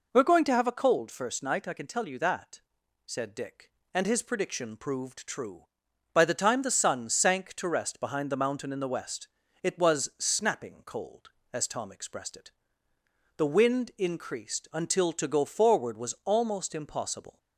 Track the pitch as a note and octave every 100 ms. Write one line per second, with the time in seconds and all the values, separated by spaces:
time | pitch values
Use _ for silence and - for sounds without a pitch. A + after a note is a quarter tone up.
0 | _ A#3+ C4+ E4+ D4 B3 A#3+ A#3+ C4 E3+
1 | A2+ - B2 - C3+ E3+ F#3 E3 C#3+ A#3+
2 | G3 B2+ E3 C3 - - _ _ _ _
3 | - - A2 G2 A2 - - _ _ F3+
4 | F#3+ A#3 - A#3 F3+ - A#2 A2 - C3
5 | C3 - - - A2 F2 _ _ _ _
6 | _ E3 E3 E3 G3+ C4 C4+ - F#3+ C3
7 | A2+ - F#3+ F#3 F#3 - F#3 C#3+ G#2 -
8 | A2+ C#3 C#3+ C3+ C3+ C#3+ C#3 C3+ C3 B2
9 | - - - _ _ _ F#3 E3+ E3+ D3+
10 | - _ - - G#3 - G#2 E2 - A#2
11 | F#2 - - _ _ B2 - B2+ G2+ F#2+
12 | - G2 - - - _ _ _ _ _
13 | _ _ _ - D3+ D#3+ A#3+ B3+ A#3+ -
14 | F3+ E3+ - B2+ G2+ - - D#3+ E3 F#3+
15 | F3 D3+ D3 D3 C#3+ - A3+ G3 A#2+ A2
16 | A#2+ - - A3 A#3 G3+ - D#3 D3+ C#3
17 | G2+ - - _ _